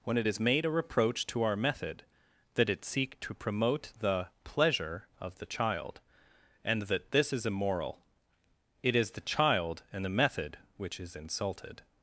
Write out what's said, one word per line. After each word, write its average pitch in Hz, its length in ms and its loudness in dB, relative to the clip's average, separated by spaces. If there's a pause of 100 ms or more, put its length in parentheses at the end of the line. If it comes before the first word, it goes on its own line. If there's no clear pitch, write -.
When 120 140 0
it 113 100 2
is 104 140 2
made 127 260 2
a 160 60 0
reproach 123 560 2
to 117 160 -2
our 104 140 2
method 104 460 -4 (520)
that 117 140 6
it 98 160 -2
seek - 360 -4
to - 120 -8
promote 113 680 0
the 95 300 0 (140)
"pleasure" 107 640 0 (120)
of 92 200 -10
the 98 60 -8
child, - 560 -4 (640)
and 107 200 0
that 98 280 -2
this 147 220 2
is 117 120 -4
immoral, 98 560 -2 (800)
it 123 140 2
is 117 160 4
the - 100 -12
child 92 680 0
and 95 140 -4
the 95 40 -2
method 95 480 0 (200)
which 98 220 -8
is 87 160 -10
insulted. - 680 -6 (200)